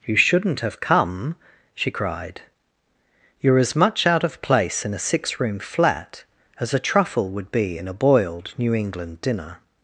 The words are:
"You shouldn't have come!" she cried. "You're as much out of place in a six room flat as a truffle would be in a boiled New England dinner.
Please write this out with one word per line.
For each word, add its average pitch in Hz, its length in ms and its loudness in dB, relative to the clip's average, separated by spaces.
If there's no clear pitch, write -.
"You 110 120 -2
shouldn't 175 460 2
have 107 180 -6
come!" 117 560 0
she - 160 -4
cried. 85 520 -6
"You're 131 160 6
as 127 180 2
much 196 300 2
out 170 180 2
of - 160 -6
place - 460 0
in 104 80 -4
a 95 40 -6
six - 420 -4
room 107 200 -2
flat 101 640 -2
as 120 140 -2
a 131 80 2
truffle 123 520 0
would 98 200 -8
be 95 260 -2
in 90 100 -8
a 92 60 -8
boiled 98 640 2
New 117 180 0
England 90 460 -4
dinner. 87 400 -6